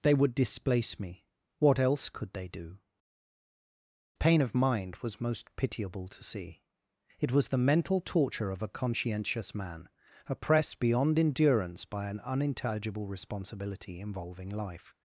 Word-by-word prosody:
They 145 Hz, -1 st, +7 dB
would 140 Hz, -2 st, +3 dB
displace 125 Hz, -1 st, +2 dB
me. 90 Hz, -3 st, -10 dB, 0.3 s
What 145 Hz, -2 st, +6 dB
else 130 Hz, +2 st, +3 dB
could 105 Hz, -3 st, -10 dB
they 95 Hz, -2 st, -7 dB
do?" 85 Hz, +1 st, -12 dB, 1.3 s
Pain 160 Hz, -1 st, +5 dB
of 125 Hz, -5 st, -2 dB
mind 120 Hz, -9 st, +1 dB
was 115 Hz, -4 st, -4 dB
most 120 Hz, -3 st, -2 dB
pitiable 100 Hz, -7 st, -3 dB
to -, -, -11 dB
see. -, -, -4 dB, 0.6 s
It -, -, 0 dB
was 140 Hz, 0 st, +4 dB
the 130 Hz, -2 st, +1 dB
mental 170 Hz, +7 st, +3 dB
torture 130 Hz, -, 0 dB
of 95 Hz, +1 st, -6 dB
a 110 Hz, -, -3 dB
conscientious 115 Hz, -1 st, -1 dB
man, 90 Hz, -6 st, -8 dB, 0.4 s
oppressed 155 Hz, -1 st, +3 dB
beyond 130 Hz, +6 st, +3 dB
endurance 130 Hz, -, +3 dB
by 100 Hz, -1 st, -6 dB
an 105 Hz, +1 st, -7 dB
unintelligible 110 Hz, -6 st, -3 dB
responsibility 100 Hz, -2 st, -6 dB
involving 95 Hz, -2 st, -9 dB
life. 100 Hz, -4 st, -8 dB
110 Hz, 140 wpm, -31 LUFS, 95-135 Hz, 1.3 s, They